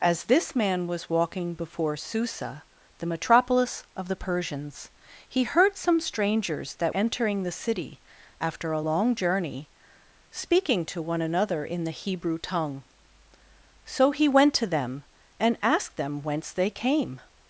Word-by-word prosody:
As 170 -1 +2
this 275 +5 +3
man 190 -7 +1
was 175 -1 -5
walking 170 +1 0
before 165 -2 -3
Susa, 225 +10 -5 0.3
the 170 - -7
metropolis 245 +9 +3
of 190 -1 -7
the 190 - -2
Persians, 165 -6 -5 0.4
he 260 - +2
heard 370 +10 +4
some 345 -3 +3
strangers 210 - -1
that 165 -1 -1
entering 210 -1 0
the 180 - -3
city, 230 +4 -4 0.4
after 165 0 -3
a 155 -1 -1
long 165 +11 +1
journey, 175 - -2 0.6
speaking 315 - +1
to 170 +1 -6
one 165 +1 -2
another 170 -1 0
in 170 0 -4
the 160 -1 -5
Hebrew 170 -4 -3
tongue; 155 -6 -4 1.0
so 265 +1 +3
he 295 +1 +3
went 280 +1 +7
to 230 - +3
them, 140 -4 -3 0.4
and 230 +1 +3
asked - - +2
them 145 +1 -4
whence 150 +1 -4
they 185 +2 +1
came. 250 - -1
180 Hz, 145 wpm, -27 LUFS, 160-235 Hz, 1.0 s, went